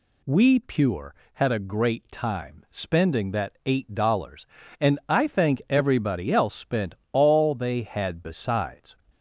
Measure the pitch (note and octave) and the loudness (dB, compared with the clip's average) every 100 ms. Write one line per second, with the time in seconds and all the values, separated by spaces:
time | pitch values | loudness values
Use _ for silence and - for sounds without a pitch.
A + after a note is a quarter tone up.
0 | _ _ - D3+ B3+ B3+ - - C#3 E2+ | _ _ -2 4 6 4 0 0 0 0
1 | C#2+ - _ - C#3 A2 G2 G#2 A#2 A#2 | -10 -20 _ -2 0 0 -2 -2 0 -2
2 | _ - A#2 F#2+ C#2 D#2+ _ - - D#3+ | _ -8 -4 -4 -8 -18 _ -16 -2 2
3 | F#3 C3 G2 G#2 G2 _ C3 C3+ - G#2 | 2 0 -2 -4 -4 _ -2 -2 -4 -2
4 | A2 G#2 B1+ - - - - - C#3+ C#3+ | 0 0 -4 -16 -20 -20 -20 0 0 0
5 | - F3 D4+ - D#3+ C3 - C#3 C#3 B2+ | 0 0 0 0 0 0 0 0 2 0
6 | G#2 F2+ G2 G#3 A2 - - A#2 F#2+ - | 0 -4 -2 0 0 -6 -6 -4 -4 -10
7 | _ C3 D3 D#3 D#3 B2+ B2 B2 G#2+ G#2+ | _ 2 4 4 2 -2 -4 -4 -4 -4
8 | F#2+ F2 F2+ - - A2+ D2 - - - | -4 -6 -12 -8 -4 -2 -4 -10 -20 -20
9 | _ _ | _ _